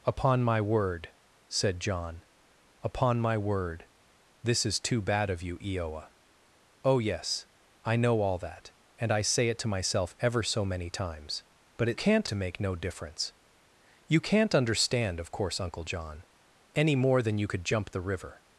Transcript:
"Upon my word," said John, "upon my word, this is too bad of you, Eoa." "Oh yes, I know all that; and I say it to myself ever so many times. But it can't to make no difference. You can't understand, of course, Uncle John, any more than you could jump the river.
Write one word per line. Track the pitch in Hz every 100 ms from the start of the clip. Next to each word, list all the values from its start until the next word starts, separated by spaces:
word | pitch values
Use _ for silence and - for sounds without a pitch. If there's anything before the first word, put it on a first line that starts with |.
"Upon | - - 139 127
my | 120 110
word," | 104 110 98 85 - _ _ _ _
said | - 110 90
John, | 107 90 85 85 - _ _ _ _ _
"upon | - - 127 117
my | 113 110
word, | 101 98 90 82 - _ _ _ _ _
this | 113 117
is | 110 -
too | - 123
bad | 98 104 101
of | 90
you, | 90 87
Eoa." | 101 92 82 78 - _ _ _ _ _ _ _
"Oh | 135 131
yes, | 107 82 - - - _ _ _
I | 117 117
know | 120 113
all | 101 90
that; | 85 - - _ _ -
and | 113
I | 107
say | 101 - 117
it | 110
to | 113
myself | 98 92 104 90 -
ever | 123 117
so | 104 113
many | 98 90 85
times. | - 90 78 76 - - _ _ -
But | 117
it |
can't | 110 202 220
to | -
make | 101 92 -
no | 98
difference. | 90 92 - 80 - - _ _ _ _ _ _ _ _
You | 160
can't | - 208 220
understand, | 151 120 107 - 123 110 85
of | 85
course, | - 92 -
Uncle | 90 85
John, | 82 90 80 76 - _ _ _ _
any | 151 156 135
more | 131 127
than | 110 107
you |
could | 101 101
jump | 87 113 101
the | 98
river. | 90 95 - - _